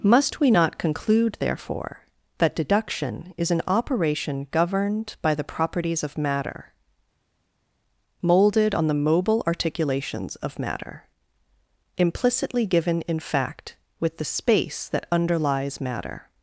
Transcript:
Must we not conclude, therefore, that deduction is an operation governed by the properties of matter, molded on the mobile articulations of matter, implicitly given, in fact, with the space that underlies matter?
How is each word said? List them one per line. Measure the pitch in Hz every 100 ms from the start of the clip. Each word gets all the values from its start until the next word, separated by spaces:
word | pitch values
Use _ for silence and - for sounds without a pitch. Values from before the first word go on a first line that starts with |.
Must | 202 240 285 -
we | 285
not | 190 160 -
conclude, | 165 151 - 220 233 -
therefore, | 131 131 - - - - _ _ _ _
that | 160
deduction | - 147 202 220 - 131 107 170 -
is | 165
an | 170 -
operation | 202 - 247 160 151 - 139 139
governed | 160 175 196 202 214 220 -
by | 160
the | 151
properties | - - 165 180 165 165
of | 147 -
matter, | 147 139 139 - - _ _ _ _ _ _ _ _ _ _ _ _ _ _ _
molded | 175 175 208 208 214
on | - 156
the |
mobile | 147 147 165 185 220 -
articulations | 170 165 - 147 135 - - - -
of | 139 -
matter, | 117 58 - 151 _ _ _ _ _ _ _ _ _ -
implicitly | 175 - 247 - - 247 208
given, | 175 165 170
in | - 160
fact, | - 143 127 - - - _ _
with | 165 -
the |
space | - - - 208 143 - -
that | - -
underlies | 175 170 170 147 139 139 -
matter? | 131 123 - - - _